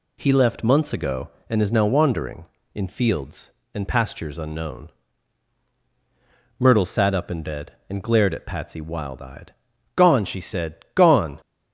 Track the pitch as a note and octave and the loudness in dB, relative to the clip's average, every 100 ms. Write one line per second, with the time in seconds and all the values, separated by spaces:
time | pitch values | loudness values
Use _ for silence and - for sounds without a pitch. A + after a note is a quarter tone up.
0 | _ _ C3+ C3+ B2 - A2+ C#3+ D#3 E2 | _ _ 2 4 2 2 2 2 2 -4
1 | D2 C2 - _ _ A2 G2+ A2+ G#2 C3+ | -4 -4 -8 _ _ -2 2 2 2 2
2 | D#3 F2+ B1+ A1 F2 _ _ - F#2+ - | 2 0 -6 -10 -18 _ _ -8 -8 -2
3 | A#2+ E2 C#2 - - _ _ G#2 G2 A#2+ | 0 0 -4 -14 -20 _ _ -8 -2 0
4 | A2 - D#2 D2+ D#2 D#2 D#2+ A#1+ - _ | -2 -6 -8 -8 -8 -6 -6 -8 -16 _
5 | _ _ _ _ _ _ _ _ _ _ | _ _ _ _ _ _ _ _ _ _
6 | _ _ _ _ _ _ B2+ A2 F2+ - | _ _ _ _ _ _ 6 6 4 2
7 | G2+ F#2 - E2+ D#2+ D2 D2 _ _ G2 | 0 0 -4 -8 -6 -8 -10 _ _ -8
8 | A2+ A2+ G2+ D#2 - E2+ D2 D#2+ D#2 E2 | 0 2 2 0 -6 -8 -8 -10 -8 -6
9 | C#2+ B1+ C2 C2+ E2 _ _ _ _ - | -8 -10 -14 -16 -20 _ _ _ _ 4
10 | F3+ C3 G2 G2 - F#2+ E2 - _ - | 4 4 0 -6 -6 -4 -6 -8 _ 4
11 | F3 C3 D#2+ C#2+ _ _ _ | 6 6 2 -8 _ _ _